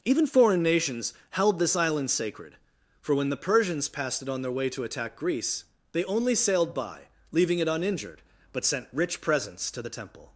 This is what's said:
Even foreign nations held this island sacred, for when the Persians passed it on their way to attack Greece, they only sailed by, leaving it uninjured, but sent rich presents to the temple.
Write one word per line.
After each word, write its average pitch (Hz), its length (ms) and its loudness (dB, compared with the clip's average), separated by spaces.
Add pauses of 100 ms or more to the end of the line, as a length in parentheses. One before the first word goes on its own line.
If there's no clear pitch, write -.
Even 277 220 4
foreign 214 380 6
nations 156 500 0 (180)
held 190 280 2
this 170 160 4
island 156 340 0
sacred, 95 460 -4 (460)
for 151 120 0
when 139 160 2
the 143 80 -2
Persians 185 500 2
passed 135 340 -6
it 135 80 -6
on 131 120 -4
their 127 100 -4
way 131 180 -2
to 127 140 -6
attack 117 320 -6
Greece, 147 500 -4 (260)
they 170 140 -2
only 233 280 0
sailed 175 400 0
by, 92 280 -6 (300)
leaving 175 280 2
it 165 80 0
uninjured, 160 540 -4 (300)
but 131 140 -6
sent 127 280 -2
rich - 260 -2
presents 117 520 -2
to 123 100 -10
the 117 100 -8
temple. 90 360 -14 (100)